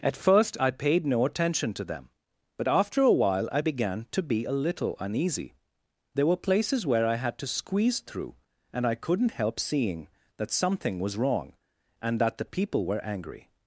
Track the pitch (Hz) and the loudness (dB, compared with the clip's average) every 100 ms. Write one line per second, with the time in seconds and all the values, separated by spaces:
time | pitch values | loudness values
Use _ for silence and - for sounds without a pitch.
0 | 135 - - 196 220 - 131 127 147 170 | -2 2 6 6 4 0 -2 0 2 2
1 | 147 120 131 - 170 170 123 104 87 76 | 2 2 0 2 0 0 -4 -4 -6 -8
2 | 64 _ _ _ _ - 123 151 202 - | -10 _ _ _ _ -4 0 2 2 2
3 | 269 165 101 95 110 143 156 135 104 95 | 4 6 4 2 0 0 -2 0 -2 -2
4 | 117 - 156 110 117 139 147 175 110 - | -4 -4 0 -2 0 -2 -2 -2 -4 -2
5 | 101 110 180 117 65 _ _ _ _ _ | -4 -2 -2 -4 -8 _ _ _ _ _
6 | _ 139 147 175 - 190 220 262 175 117 | _ 0 2 2 2 2 2 -2 2 2
7 | 113 113 127 - 131 - - 196 226 233 | 2 0 -2 -4 -8 -8 -2 0 2 0
8 | - 95 67 - _ _ _ - 123 117 | -6 -8 -8 -10 _ _ _ -2 0 -2
9 | - 185 240 - 110 - - 151 110 82 | -2 0 0 0 -2 -2 -2 0 0 -4
10 | 78 _ _ - 107 - 180 196 120 92 | -10 _ _ -8 -4 0 0 0 -2 -2
11 | 98 101 135 107 67 _ _ _ _ _ | -4 0 0 0 -4 _ _ _ _ _
12 | 117 117 113 - 110 - 196 123 90 104 | -4 2 0 0 -6 -4 -2 -2 -2 -4
13 | 104 101 80 53 _ _ | -4 -6 -8 -14 _ _